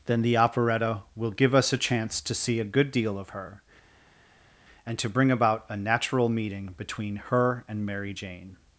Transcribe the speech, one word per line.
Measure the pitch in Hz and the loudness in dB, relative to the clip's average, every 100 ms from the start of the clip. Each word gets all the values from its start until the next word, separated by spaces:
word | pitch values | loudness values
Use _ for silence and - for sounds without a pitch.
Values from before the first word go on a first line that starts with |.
Then | - 117 | 0 2
the | 117 117 | 4 4
operetta | 117 - 117 113 113 110 - | 4 4 0 2 -2 -4 -8
will | 110 113 | -6 -6
give | 98 131 | 2 4
us | 135 - | 6 4
a | 131 | -2
chance | - 120 110 - | 0 0 -2 -6
to | - | -6
see | 117 - 113 | -4 -2 -2
a | |
good | 107 120 143 | 0 2 2
deal | 131 110 98 | 0 -2 -4
of | 95 | -8
her, | 101 92 104 _ - _ _ _ _ _ _ _ _ - - | -12 -12 -16 _ -20 _ _ _ _ _ _ _ _ -20 -18
and | - 113 | -10 -6
to | 113 | -2
bring | 110 131 | 2 4
about | 123 113 110 - | 4 4 2 -4
a | 107 | -6
natural | 101 120 - 131 117 | 0 0 2 2 2
meeting | 113 107 98 98 90 | 0 -4 -8 -12 -12
between | 104 - 104 101 - | -10 -8 -6 -8 0
her | 123 123 120 - | 2 2 0 -6
and | 107 | -6
Mary | 104 101 101 | -4 -4 -8
Jane. | 95 98 90 92 92 _ | -8 -10 -12 -16 -20 _